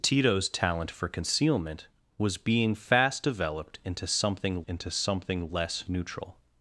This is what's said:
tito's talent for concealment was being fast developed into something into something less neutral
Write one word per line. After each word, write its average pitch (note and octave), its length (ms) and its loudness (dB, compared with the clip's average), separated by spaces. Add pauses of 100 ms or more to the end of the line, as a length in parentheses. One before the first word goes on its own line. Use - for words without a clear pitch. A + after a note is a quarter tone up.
tito's B2 480 4
talent E2+ 420 0
for - 160 -6
concealment E2+ 800 -2 (300)
was G#2 200 0
being A2+ 380 2
fast B2+ 480 4
developed D#2+ 640 -2
into F2+ 220 -4
something F#2+ 600 0
into F2 220 -6
something F2+ 600 -2
less E2+ 380 -4
neutral F2+ 500 -4 (220)